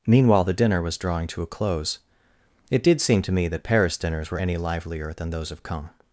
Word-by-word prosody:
Meanwhile 110 -5 +7
the 95 - 0
dinner 100 -2 +3
was 85 -1 -3
drawing 85 -2 -3
to 85 - -7
a 85 - -6
close. 85 -5 -3 0.7
It 130 - +1
did 170 -3 +6
seem 115 -10 +4
to - - -5
me 90 -2 +1
that 80 -2 -6
Paris 110 -7 +3
dinners 80 -1 -5
were - - -4
any 90 -2 -2
livelier 85 -2 -5
than 85 -1 -8
those 80 -2 -6
of - - -14
Caen. 80 -1 -8
85 Hz, 225 wpm, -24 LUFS, 80-100 Hz, 0.7 s, Meanwhile